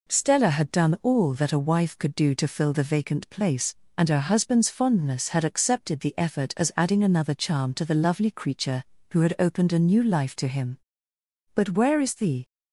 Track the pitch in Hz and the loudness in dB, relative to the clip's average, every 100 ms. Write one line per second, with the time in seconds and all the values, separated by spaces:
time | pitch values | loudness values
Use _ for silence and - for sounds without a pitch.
0 | _ - - 277 214 147 151 180 165 - | _ -2 2 4 4 2 0 2 2 2
1 | 247 254 160 131 147 147 143 170 170 - | 0 2 0 0 0 0 0 0 0 -2
2 | 151 - 147 135 151 - 151 139 139 151 | -6 0 0 0 -4 -2 -2 0 -2 -2
3 | 139 147 - - 202 127 - - - - | -2 -6 -6 -4 -2 -2 -4 -10 -12 -2
4 | 165 147 143 220 - 240 220 - 254 214 | 0 0 2 0 2 2 0 0 0 0
5 | 147 127 - 170 156 - - 247 - 147 | 0 -4 -2 -2 -2 -2 -2 -2 -2 -4
6 | 147 - 170 - 135 - 165 - 175 202 | -4 -2 -4 -2 -6 -2 -2 0 0 2
7 | 202 170 151 143 - 147 131 131 160 156 | 4 2 0 -4 -2 -2 -2 -4 0 2
8 | 170 180 214 - 139 131 - 131 - - | 2 0 -2 -2 -6 -4 -4 -4 -8 -20
9 | _ 175 165 170 175 - 175 170 170 214 | _ 0 0 2 0 2 0 2 2 2
10 | 240 170 135 - 135 135 127 127 _ _ | 2 0 -2 -4 -6 -4 -6 -10 _ _
11 | _ _ _ _ _ - 202 190 254 302 | _ _ _ _ _ -2 0 0 0 0
12 | 269 - 202 127 123 _ _ | -2 -2 -4 -4 -8 _ _